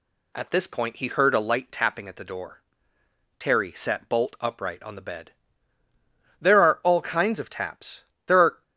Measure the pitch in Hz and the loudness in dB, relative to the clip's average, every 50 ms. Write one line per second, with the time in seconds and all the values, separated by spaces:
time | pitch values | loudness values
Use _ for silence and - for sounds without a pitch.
0 | _ _ _ _ _ _ _ 127 120 _ - 131 - - - - 117 117 - - | _ _ _ _ _ _ _ -10 -6 _ -2 -2 -2 -2 -4 -4 -4 -4 -4 -8
1 | 131 120 - - 139 139 123 110 107 107 120 135 127 _ - - 117 110 - - | -8 -6 0 2 2 2 2 2 0 0 -2 -2 -2 _ -4 -2 -2 -2 -2 -4
2 | 101 95 92 - 98 92 95 92 90 87 - _ _ _ _ _ _ _ _ _ | -14 -14 -14 -16 -14 -10 -10 -10 -10 -12 -14 _ _ _ _ _ _ _ _ _
3 | _ _ _ _ _ _ _ _ - 143 127 110 101 90 - - - 123 107 - | _ _ _ _ _ _ _ _ -2 0 0 0 0 -4 -8 -6 -4 -4 -4 -4
4 | - _ - 117 123 - - _ - 117 - - 101 92 87 90 - 107 104 107 | -4 _ 0 0 0 -2 -4 _ -6 -6 -6 -4 -8 -8 -8 -8 -14 -16 -16 -14
5 | 98 98 87 82 82 - _ _ _ _ _ _ _ _ _ _ _ _ _ _ | -12 -12 -12 -12 -14 -20 _ _ _ _ _ _ _ _ _ _ _ _ _ _
6 | _ _ _ _ _ _ _ _ 151 180 208 202 180 160 - - - 180 175 170 | _ _ _ _ _ _ _ _ 4 6 6 8 6 6 4 2 2 2 2 2
7 | - - - 165 180 214 226 156 120 - - - 98 85 - _ - - - - | -2 -4 -2 0 0 0 -2 -4 -8 -10 -8 -8 -8 -8 -8 _ -14 -14 -14 -16
8 | _ _ _ _ _ - 185 185 175 165 - _ _ _ _ | _ _ _ _ _ 2 4 6 6 4 2 _ _ _ _